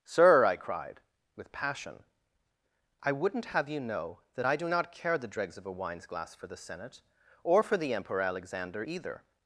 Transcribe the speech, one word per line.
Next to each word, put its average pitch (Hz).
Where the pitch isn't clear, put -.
'Sir,' 160
I 92
cried, 82
with -
passion, 139
'I 143
wouldn't 196
have 151
you 151
know 92
that 123
I 135
do 170
not 170
care 170
the 123
dregs 98
of 95
a 98
wines 87
glass 82
for -
the 90
Senate 92
or 185
for 214
the 151
Emperor 98
Alexander 92
either.' 135